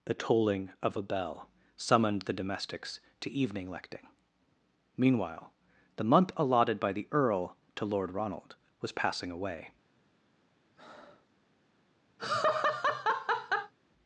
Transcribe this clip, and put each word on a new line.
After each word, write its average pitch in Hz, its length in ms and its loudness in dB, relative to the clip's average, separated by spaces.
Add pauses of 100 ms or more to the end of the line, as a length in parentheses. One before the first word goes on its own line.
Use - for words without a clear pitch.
the 117 100 -2
tolling 104 560 2 (100)
of 113 160 -2
a 107 40 -4
bell 95 460 -6 (280)
summoned 107 480 4
the 104 100 -4
domestics - 680 -6 (200)
to - 100 -8
evening 101 400 -2
lecting. - 380 -12 (880)
Meanwhile 113 560 2 (440)
the 110 60 -2
month 160 340 6
allotted 120 420 4
by 104 120 2
the 98 200 -4
Earl 110 440 2 (200)
to - 100 -2
Lord 98 260 0
Ronald 98 440 -6 (260)
was - 100 -6
passing - 380 -4
away. 90 420 -8 (4000)